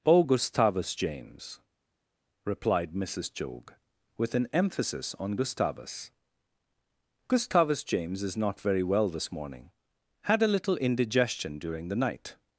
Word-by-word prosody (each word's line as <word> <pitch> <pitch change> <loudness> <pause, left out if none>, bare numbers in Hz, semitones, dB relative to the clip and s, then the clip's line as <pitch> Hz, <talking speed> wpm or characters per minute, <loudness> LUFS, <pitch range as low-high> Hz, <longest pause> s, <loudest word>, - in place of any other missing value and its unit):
'Oh, 170 +3 +9
Gustavus 120 - +2
James,' - - -7 0.8
replied 85 0 -1
Missus 95 -2 -4
Jog, - - -9 0.4
with 115 +1 -1
an 125 -1 +1
emphasis 185 +3 0
on 100 +2 -3
Gustavus; 130 +3 -3 1.2
'Gustavus 175 - +3
James 90 +4 -3
is 95 -2 -3
not 105 -2 -1
very 100 -2 +1
well 100 +3 +2
this 80 -2 -5
morning; 70 -7 -10 0.5
had 220 +2 +3
a 220 - +7
little 195 -2 +2
indigestion 125 - +1
during 80 +1 -6
the 100 - -3
night.' - - -2
110 Hz, 125 wpm, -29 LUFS, 90-135 Hz, 1.2 s, Oh